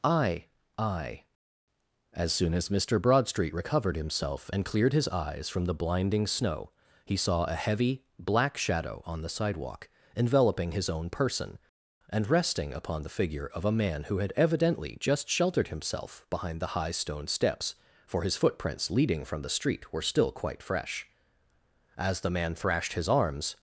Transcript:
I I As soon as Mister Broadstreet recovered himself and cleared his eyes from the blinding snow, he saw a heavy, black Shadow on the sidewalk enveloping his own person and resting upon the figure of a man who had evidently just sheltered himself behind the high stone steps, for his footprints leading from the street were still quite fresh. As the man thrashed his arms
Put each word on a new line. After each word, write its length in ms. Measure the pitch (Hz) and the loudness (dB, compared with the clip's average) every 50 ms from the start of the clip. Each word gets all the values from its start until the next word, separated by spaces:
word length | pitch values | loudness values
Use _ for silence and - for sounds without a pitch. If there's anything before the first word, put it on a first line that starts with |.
| - | 2
I 420 | 143 170 160 131 98 85 80 - _ _ _ _ _ _ - | 4 4 4 4 2 0 -2 -6 _ _ _ _ _ _ -2
I 460 | 110 107 95 85 71 60 55 - _ _ _ _ _ _ _ _ _ _ _ _ _ _ _ _ _ _ | -2 0 0 -2 -4 -6 -8 -12 _ _ _ _ _ _ _ _ _ _ _ _ _ _ _ _ _ _
As 220 | - 76 87 80 - | -4 -2 0 0 2
soon 220 | - 92 82 82 | 2 2 2 2
as 160 | 90 85 - | 0 0 0
Mister 260 | 98 95 - - 120 | 0 0 2 2 0
Broadstreet 560 | 101 90 123 131 135 123 - - - 87 76 | 4 6 6 6 6 4 2 0 0 0 0
recovered 460 | 78 87 85 - 147 151 107 95 80 | 0 -4 -4 0 0 0 2 0 -2
himself 520 | 80 76 78 - - - 71 71 - - - | -2 -4 -4 -4 -4 -4 -4 -6 -8 -8 -4
and 160 | 92 98 95 | -4 -2 -2
cleared 260 | - - 107 110 135 | 0 2 2 2 4
his 160 | 139 151 135 - | 4 2 0 0
eyes 400 | - 90 76 76 76 69 - - | -2 -2 -2 -2 -6 -6 -8 -4
from 160 | - 92 87 | -2 0 0
the 80 | 87 | 0
blinding 540 | 85 73 85 82 87 92 95 98 101 104 107 | 0 0 0 0 2 2 2 2 2 2 0
snow, 440 | 101 - - 123 98 78 60 50 - _ _ _ _ _ _ _ | 0 0 0 0 0 0 -2 -6 -12 _ _ _ _ _ _ _
he 100 | - 101 | -4 -2
saw 280 | 95 - - 87 85 85 | 0 2 2 2 2 2
a 100 | 78 82 | 0 -2
heavy, 500 | 80 - 110 107 101 123 123 135 131 _ _ _ - | -2 0 0 2 2 2 0 0 -2 _ _ _ -8
black 400 | 87 98 101 117 131 143 - - | -2 2 4 4 2 2 -2 -2
Shadow 440 | - - 92 82 71 62 52 - - | 0 0 2 0 0 -4 -8 -8 -8
on 160 | - 82 80 | -6 -4 -4
the 80 | 80 80 | -4 -6
sidewalk 580 | - - 110 104 95 78 67 62 - - - _ _ _ _ _ - | -4 -2 -2 -2 -2 -2 -6 -8 -8 -12 -16 _ _ _ _ _ 0
enveloping 580 | - 123 117 131 139 127 107 95 - 87 85 | 0 2 4 6 6 6 6 4 2 -2 0
his 180 | 80 101 90 - | 0 0 0 0
own 180 | 82 80 82 87 | -2 -2 -2 -4
person 500 | - - 139 120 - - - - - - _ _ _ _ _ _ _ _ _ - | 0 0 0 0 0 -4 -6 -8 -10 -16 _ _ _ _ _ _ _ _ _ -2
and 180 | - 107 107 101 | -2 0 2 4
resting 460 | 151 175 170 - - - 76 73 64 | 4 2 4 2 -2 -2 -2 -2 -4
upon 280 | - - - 82 76 | -6 -4 -4 -4 -4
the 60 | 73 - | -4 -4
figure 420 | - - 101 80 76 71 71 - - | 0 0 0 0 0 -4 -6 -6 -6
of 100 | 85 85 | 0 0
a 80 | 104 | 2
man 320 | 110 113 107 95 78 76 76 | 2 2 2 0 0 -4 -2
who 140 | - 104 95 | -2 0 0
had 160 | 101 98 - | 0 0 2
evidently 640 | - 160 160 165 143 165 170 165 - 76 65 - - | 2 4 4 4 2 2 2 2 0 -4 -8 -8 -4
just 300 | - 120 143 143 - - | 0 0 0 0 0 -4
sheltered 380 | - - 175 185 175 135 104 - | 0 0 0 2 2 0 0 0
himself 580 | - 78 - - - - - - - - - _ | -4 -6 -6 -4 -6 -6 -6 -10 -14 -18 -6 _
behind 320 | 92 87 - 87 82 82 | -4 -4 -4 -4 -4 -4
the 140 | 87 - - | -4 -2 -2
high 160 | 90 80 82 | -2 -2 -2
stone 360 | 85 - - - 76 73 73 | -4 -4 -4 -4 -4 -6 -4
steps, 480 | 76 - - 147 101 - - - - - _ _ _ _ _ _ | -4 0 2 2 2 2 0 -6 -8 -8 _ _ _ _ _ _
for 160 | - - 90 | -2 -2 0
his 140 | 82 95 - | 0 0 2
footprints 560 | - - - - - - 80 69 - - - | 4 2 2 2 2 -4 -4 -4 -4 -4 0
leading 320 | 85 117 156 120 87 76 65 | 2 2 2 2 0 -2 -2
from 200 | - - 78 69 | -6 -6 -6 -4
the 60 | 69 | -4
street 440 | - - - 147 104 - - - - | -4 -2 0 -2 -2 -2 -6 -8 -6
were 80 | - | -4
still 320 | - - - 147 - 117 - | -4 0 2 2 2 2 0
quite 280 | - - 76 - - | -4 -4 -4 -4 -6
fresh. 460 | - - 95 85 - - - - - _ _ _ _ _ _ _ _ _ _ _ _ _ _ _ _ _ _ | -4 -4 -2 -2 -2 -4 -8 -10 -10 _ _ _ _ _ _ _ _ _ _ _ _ _ _ _ _ _ _
As 220 | - 87 95 92 - | -4 -2 -2 -2 0
the 100 | - 90 | -2 -2
man 240 | 90 87 85 82 82 | 0 0 0 -2 -2
thrashed 400 | - - 95 85 85 - - - | 0 0 0 2 2 0 -2 -4
his 140 | - 78 | -2 0
arms 480 | 90 127 143 104 80 69 71 - - - _ _ _ _ | 2 4 4 2 2 -2 -4 -6 -8 -10 _ _ _ _